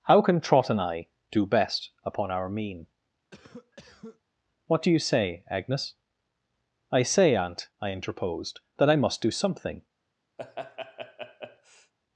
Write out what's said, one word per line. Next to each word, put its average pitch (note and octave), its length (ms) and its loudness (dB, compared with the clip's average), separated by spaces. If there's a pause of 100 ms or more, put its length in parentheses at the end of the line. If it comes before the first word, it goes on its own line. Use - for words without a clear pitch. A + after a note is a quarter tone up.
How F#3+ 180 8
can F3+ 200 2
Trot - 300 4
and G#2+ 100 0
I E2+ 260 -4 (220)
do G#2 160 2
best, G2+ 460 -2 (120)
upon G2 280 -6
our F#2 180 -4
mean? G2 380 -8 (1800)
What D#3+ 160 2
do F#3 80 2
you D#3+ 80 6
say, F#2+ 500 0
Agnes?' A2 460 -4 (960)
'I C3 120 2
say, D#3+ 340 4
aunt,' F2 320 -4 (120)
I G2+ 100 -4
interposed, F2+ 680 -8 (180)
'that C#3+ 120 4
I D3+ 80 4
must A#2 240 0
do A2 100 2
something! - 520 -6 (2250)